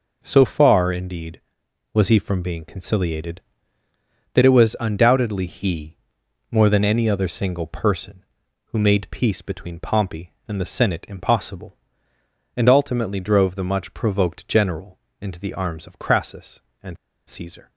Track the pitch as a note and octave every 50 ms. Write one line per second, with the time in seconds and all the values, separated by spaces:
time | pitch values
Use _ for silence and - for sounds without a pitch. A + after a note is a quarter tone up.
0 | _ _ _ _ _ - - C#3 C3 - - - D3 C3 A2 F#2 F2+ F2+ F2+ F2+
1 | F#2 F2+ F#2 E2+ E2 E2 E2 - _ _ _ _ _ _ _ _ _ _ _ G#2+
2 | G2+ - A#2 G#2 - - G2 F#2 F2 F2+ E2+ E2 D#2 - - F#2 - - A2+ G2
3 | F#2 E2+ D#2+ D#2 D#2 E2+ E2+ - _ _ _ _ _ _ _ _ _ _ _ _
4 | _ _ _ _ _ _ _ - B2 C3+ B2+ B2 A#2 A2 - - A2+ A2 G#2 F#2+
5 | A#2 A#2+ C3 B2+ B2 G#2+ G#2+ F#2+ F#2+ F2 - - - G2 E2+ D#2 D2+ D#2 _ _
6 | _ _ _ _ _ _ _ _ _ _ A2 A2 G#2+ G#2 G#2 G2+ G#2 G2+ A2 A#2
7 | A#2 A2 G2+ F#2 F#2+ F#2 - - G2+ F#2 F2 E2+ E2 - - - - G#2+ F#2+ -
8 | - - F#2 F#2+ _ _ _ _ _ _ _ _ _ _ - A2 G#2 G#2 G#2 G2+
9 | G#2 - - - C3 A2+ F#2+ - - - F#2+ - - F2 E2+ E2 - - - A2
10 | G#2 F#2+ - E2 E2+ _ _ _ _ - G#2 G2 F2+ - - - B2 G#2 E2+ E2
11 | - - G2+ F#2 - - - - - - G2 E2+ F#2+ G2 _ _ _ _ _ _
12 | _ _ _ _ _ _ _ _ _ _ _ B2 A#2 A#2+ C3 C#3+ C#3 - B2+ A#2+
13 | A#2 G2 G2+ F#2+ F2+ G#2 G#2 G2+ F#2+ F#2+ F#2+ G2 F#2 F2+ F#2+ F#2+ - - _ -
14 | - A2 F#2+ G2+ F#2 E2+ - - - - - A2 G#2 F#2+ E2+ D#2+ F#2 G#2 - _
15 | _ _ _ _ G2+ G2 F2 E2+ F#2+ F#2+ - F#2+ F#2 F2 E2 F2 - - - _
16 | - - B2+ G#2 - - - E2+ - - - _ _ _ _ _ - F#2+ F2 -
17 | _ _ _ _ _ - - - F2 E2+ - - - _ _